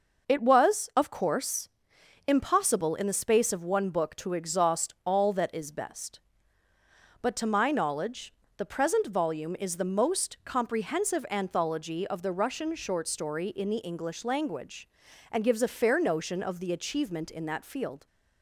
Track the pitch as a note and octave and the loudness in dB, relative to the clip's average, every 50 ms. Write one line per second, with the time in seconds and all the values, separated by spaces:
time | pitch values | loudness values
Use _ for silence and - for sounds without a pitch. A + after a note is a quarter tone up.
0 | _ _ _ _ _ - C4+ D4 A3+ B3+ C4+ B3 C#4+ F#4+ G#4+ - - - _ - | _ _ _ _ _ 0 2 4 8 8 10 10 10 8 4 2 -4 2 _ 2
1 | D4 - - - G3 D#3+ D3+ - - - - - - _ _ _ _ _ _ _ | 2 2 -2 -2 0 0 0 0 -2 -4 -6 -6 -8 _ _ _ _ _ _ _
2 | _ - _ _ _ - C#4+ C4+ - - F4 G4 G4 - A#3+ F#3+ E3 D#3 E3 - | _ -20 _ _ _ 2 2 2 4 4 2 2 4 2 0 2 2 -2 0 0
3 | G3+ G3+ F#3+ - - - A3 A3 A#3 - G3+ F3 E3+ E3+ G3 G3 G3 F#3+ D#3+ F3 | -2 -2 -2 -2 0 4 4 4 4 2 -2 -4 -2 0 0 0 0 0 0 0
4 | D#3 - - - - F#3+ F3+ E3+ E3 E3 E3+ F#3+ F3 E3 E3 - - - - _ | 0 0 -4 -10 -6 -4 -4 -4 -4 -2 2 4 4 4 4 0 -4 -8 -10 _
5 | _ F3+ F#3 G3 G3+ G#3 G3 F#3+ F3 - - D#3+ D3+ C#3+ D3+ - - - - - | _ 0 2 2 2 2 2 0 -2 -2 -2 -8 -8 -8 -8 -8 -8 -8 -10 -12
6 | - - - - _ _ _ _ _ _ _ _ _ _ _ _ _ _ _ _ | -14 -14 -14 -18 _ _ _ _ _ _ _ _ _ _ _ _ _ _ _ _
7 | _ _ _ _ - B3 - - A3+ A3 G#3+ G3+ A3+ C#4 D#4 A3 E3 D3 C#3+ D3 | _ _ _ _ -4 -4 -2 0 -2 2 4 4 4 4 2 2 2 0 0 -2
8 | E3+ A3+ B3+ - - - _ _ _ _ _ - G#3 _ - - C4+ - - A4+ | -4 -4 -6 -10 -16 -16 _ _ _ _ _ -8 -8 _ 0 0 2 4 4 2
9 | G#4 C4 F#3 G3 E3+ D#3+ D#3+ D#3 D3+ E3 F3+ - G3 F#3 E3+ E3+ F#3+ F3+ F#3+ G3+ | 0 0 0 0 0 0 0 -4 -4 -6 -4 -4 -4 -6 -2 -2 -2 0 2 2
10 | A#3+ D#4 F#4+ - - - - _ _ - - B3+ A#3+ - A3+ A3 F3+ - B3+ F4+ | 2 2 2 -2 -4 -6 -8 _ _ -2 -2 -2 0 0 -2 -4 -2 -2 -2 -2
11 | G#4 - F#4 D#4+ A#3+ - G3+ G3+ F#3+ F3+ - F#3 E3 D#3+ D#3+ D#3+ D#3 E3 D#3+ E3 | 0 0 0 -2 -2 -2 -2 -2 -2 0 0 0 0 0 -2 -4 -6 -6 -6 -4
12 | G3 - - F3+ E3+ G3 F3+ F3+ G#3 C4 - - D#4 D#4+ E4 - - - F#3 E3+ | -4 -4 -6 -4 -4 -4 0 0 0 0 0 -4 -4 -4 -4 -6 -4 -2 -2 -2
13 | D#3+ - - - E3+ D3+ D3+ D#3+ F3 F#3 - - G3 G3+ G#3+ A#3 - F3 E3+ D#3+ | -2 -4 -6 -4 -4 -4 -4 -4 -4 -4 -4 -4 -2 -2 -2 -2 -4 -6 -6 -4
14 | E3 E3 E3 - - A#3 C4 D4 D#4 B3 E3 B2+ - - - - - _ _ _ | -6 -6 -6 -6 -4 -4 -2 -2 -2 -4 -6 -8 -10 -12 -16 -18 -18 _ _ _
15 | _ - - - - _ - A3+ G#3 B3 A3+ A3 B3+ - - - B3 A3 C4 F4 | _ -20 -20 -20 -16 _ -4 0 2 2 2 2 0 -2 0 2 2 4 4 4
16 | E4+ G3+ D#3+ E3 - - F3+ F3+ - F#3+ F#3 F3 F#3 F3+ F3 E3+ - - - D4 | 2 2 2 0 -2 -4 -6 -4 -4 -6 -6 -6 -4 -4 -4 -4 -6 -4 -2 -2
17 | D4 G3+ E3+ D#3+ E3 - - D#3+ E3 D#3 D#3 - - - - C4+ A#3 - C3 D3+ | -2 -2 -4 -6 -6 -8 -8 -8 -6 -6 -6 -6 -8 -10 -8 -6 -6 -6 -8 -12
18 | _ _ _ _ _ _ _ _ | _ _ _ _ _ _ _ _